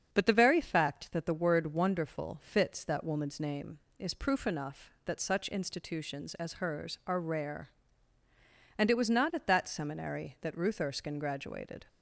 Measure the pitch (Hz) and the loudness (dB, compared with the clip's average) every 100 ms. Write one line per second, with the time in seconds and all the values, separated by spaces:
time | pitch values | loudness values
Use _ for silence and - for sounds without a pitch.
0 | _ - 196 214 247 330 - 180 151 - | _ 2 6 8 8 6 4 4 4 0
1 | - 170 165 160 175 170 156 156 190 180 | -4 -4 -2 0 4 4 2 0 2 2
2 | 151 - 151 - - 208 180 - - 147 | -4 -6 -8 -10 -2 2 2 -2 -4 -4
3 | 160 151 143 - 147 143 - 160 _ _ | -2 -2 -4 -4 -4 -4 -10 -14 _ _
4 | 180 - - 269 226 160 139 - - _ | -8 -4 -2 0 -2 -4 -6 -10 -20 _
5 | - - - 196 - 196 180 180 - 160 | -8 -6 -2 -2 -2 -4 -4 -8 -6 -6
6 | 151 143 160 - 170 - 175 151 - - | -6 -8 -10 -8 -8 -4 -4 -4 -8 -10
7 | - 180 165 156 147 147 - _ _ _ | -4 -4 -2 -2 -4 -8 -12 _ _ _
8 | _ _ _ _ _ _ - - 214 240 | _ _ _ _ _ _ -16 0 2 4
9 | 226 233 302 330 - 185 - - 147 156 | 4 4 2 0 4 2 2 -6 -6 -4
10 | 160 147 151 - 165 165 185 214 147 - | -4 -4 -8 -8 -8 -2 -2 0 -4 -4
11 | 147 147 147 139 - 50 - - - _ | -6 -4 -4 -4 -8 -10 -10 -14 -16 _